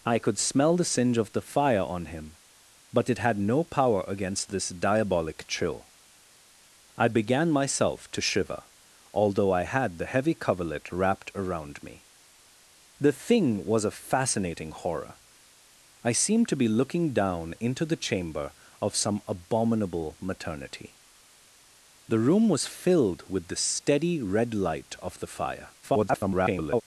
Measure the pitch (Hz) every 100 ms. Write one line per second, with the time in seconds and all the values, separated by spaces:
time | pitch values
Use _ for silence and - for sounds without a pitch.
0 | - 117 - 101 - 135 151 175 170 -
1 | 123 117 104 107 - 143 143 104 73 87
2 | 80 80 78 78 - - _ - _ 120
3 | 117 113 120 104 101 131 170 - 131 110
4 | - 101 95 98 - 95 - 90 98 107
5 | 104 90 80 - - - 85 60 - _
6 | - - - - - - - - _ -
7 | 117 113 107 127 170 147 139 - 98 64
8 | - - - 104 85 - - - - -
9 | - - 104 101 98 90 87 135 120 82
10 | 90 131 147 156 - 92 85 76 - 90
11 | 95 98 - 98 92 85 73 69 - -
12 | - - - _ - - _ - - -
13 | 147 135 - 240 151 101 90 113 101 -
14 | - 131 131 113 90 80 80 - 92 78
15 | - - - - - - - - - _
16 | 120 117 - 226 233 147 117 110 135 175
17 | 165 107 98 87 82 82 117 127 160 165
18 | - 101 85 76 71 - - - 104 -
19 | 113 104 - 98 85 113 117 113 98 85
20 | 78 - 92 92 - 76 65 - - -
21 | _ _ _ - - _ - - _ _
22 | - 113 120 196 226 147 - - 180 180
23 | 107 85 - 92 82 90 - - - 143
24 | 170 165 101 101 120 107 90 73 65 -
25 | 90 - - - 71 64 - - - 131
26 | 95 - 98 92 92 92 78 117